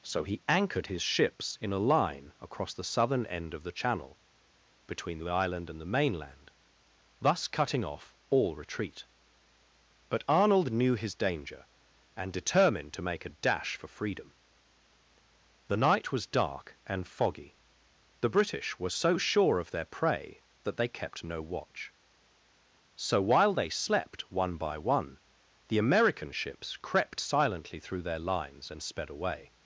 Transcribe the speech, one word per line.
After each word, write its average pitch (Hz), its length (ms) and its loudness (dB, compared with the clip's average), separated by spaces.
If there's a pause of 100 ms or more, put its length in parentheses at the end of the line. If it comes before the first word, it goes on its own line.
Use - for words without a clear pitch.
So - 220 -4
he 95 240 -4
anchored 180 400 2
his 90 140 -4
ships - 600 0
in 101 100 -2
a 98 80 2
line 92 520 2 (100)
across - 320 -8
the 90 100 -8
southern 123 440 2
end 85 260 -4
of 78 100 -8
the 85 80 -4
channel, 85 460 -4 (720)
between 85 320 -8
the 85 100 -6
island 87 400 0
and 78 100 -10
the 85 140 -6
mainland, 95 580 -2 (720)
thus 151 260 2
cutting 135 380 0
off 73 300 -10 (140)
all 107 260 4
retreat. 76 500 -8 (1040)
But 117 180 -2
Arnold 185 440 6
knew 123 240 4
his 107 200 -4
danger, 82 500 -2 (520)
and 95 160 -6
determined 92 600 2
to - 80 -8
make 87 240 -4
a 80 100 -10
dash - 400 -2
for - 120 -14
freedom. - 440 -6 (1400)
The 101 100 2
night 156 340 2
was 123 160 -2
dark 78 580 -2
and 95 220 -4
foggy. 85 480 -2 (640)
The 120 100 2
British 185 480 0
were 90 120 -2
so - 280 2
sure 156 420 4
of 85 120 -6
their 82 140 -2
prey 76 560 -2 (220)
that 98 140 -4
they 120 100 0
kept - 360 -8
no 82 180 -4
watch. 80 520 -8 (1000)
So - 260 2
while 156 320 6
they 104 160 0
slept - 600 -4
one 90 260 0
by 78 200 -2
one 80 400 0 (520)
the 110 80 2
American 131 540 4
ships - 440 -8
crept - 460 -2
silently 101 580 0
through 90 220 -6
their 82 180 -2
lines 78 500 -4
and 76 140 -10
sped 76 260 -8
away. 76 420 -6 (140)